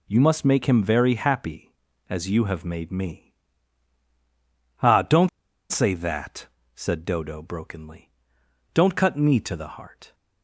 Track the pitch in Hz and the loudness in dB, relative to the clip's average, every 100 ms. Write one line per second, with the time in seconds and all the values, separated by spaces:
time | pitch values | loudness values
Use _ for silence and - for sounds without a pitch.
0 | _ 107 147 156 139 135 - 120 98 113 | _ 4 4 2 2 2 2 2 2 2
1 | 123 117 143 131 85 78 _ _ _ _ | 2 0 -2 -2 -6 -12 _ _ _ _
2 | _ 95 92 107 101 87 85 85 82 92 | _ -6 0 0 0 -4 -6 -8 -6 -6
3 | 95 78 _ _ _ _ _ _ _ _ | -6 -8 _ _ _ _ _ _ _ _
4 | _ _ _ _ _ _ _ _ 123 107 | _ _ _ _ _ _ _ _ 4 4
5 | 92 160 180 _ _ _ _ - 110 87 | 4 4 4 _ _ _ _ 0 0 0
6 | 85 76 - - - _ _ - - 80 | -4 -6 -10 -18 -20 _ _ -10 -6 -4
7 | 85 85 78 78 78 85 80 82 78 80 | -4 -4 -6 -12 -10 -12 -12 -16 -16 -20
8 | _ _ _ _ _ _ _ - 185 185 | _ _ _ _ _ _ _ 2 2 2
9 | 190 143 147 127 - 80 76 - - - | -2 2 2 2 0 -10 -10 -14 -18 -20
10 | - _ _ _ | -20 _ _ _